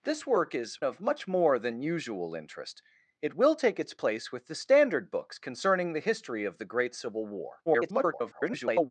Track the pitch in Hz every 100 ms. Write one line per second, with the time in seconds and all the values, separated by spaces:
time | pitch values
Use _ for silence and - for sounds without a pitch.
0 | - 302 - 214 160 135 113 - 139 113
1 | 220 294 - 185 165 127 117 117 147 170
2 | 123 98 85 82 76 - 62 - _ _
3 | _ _ 151 143 269 311 240 165 151 -
4 | 127 110 - 123 - 156 - 277 277 151
5 | 92 87 - - - 117 196 185 175 156
6 | 190 220 - 113 101 85 101 117 123 -
7 | 123 107 107 101 78 - 165 151 165 214
8 | 185 - 113 - - - 123 - 143